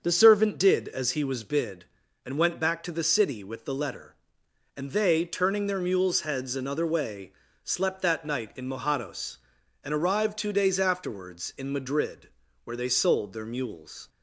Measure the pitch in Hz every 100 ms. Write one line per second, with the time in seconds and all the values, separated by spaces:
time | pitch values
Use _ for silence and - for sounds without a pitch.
0 | 170 170 226 202 214 143 190 139 107 131
1 | 127 156 139 127 104 147 117 90 - _
2 | _ _ 127 143 170 135 160 165 - 160
3 | - - 180 110 98 113 - 135 143 95
4 | 76 _ _ _ _ _ _ - 135 190
5 | 202 160 170 - 185 202 202 196 180 185
6 | 185 165 156 135 131 131 131 143 165 160
7 | 127 101 95 _ _ _ - - 190 190
8 | 180 160 151 139 110 - 127 131 131 143
9 | 95 - - - _ _ _ _ 139 151
10 | 175 208 214 - 208 196 196 175 190 175
11 | 135 101 90 87 - - 135 139 127 147
12 | 117 82 - _ _ _ - 120 127 -
13 | 185 139 101 107 110 123 123 85 78 -
14 | - _